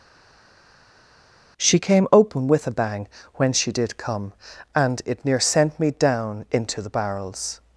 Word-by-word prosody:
She 175 - +5
came 190 +1 +3
open 195 -11 +5
with 155 -2 +2
a - - -2
bang 105 -3 -4 0.3
when 130 -1 +1
she 120 - +2
did 120 -2 -3
come, 100 -4 -7 0.4
and 130 -5 +1
it 125 - -6
near 135 -3 +1
sent 150 +3 +2
me 155 -2 +1
down 115 -7 -1
into 115 -2 -3
the 105 - -11
barrels. 100 - -6
125 Hz, 145 wpm, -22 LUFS, 105-150 Hz, 0.4 s, She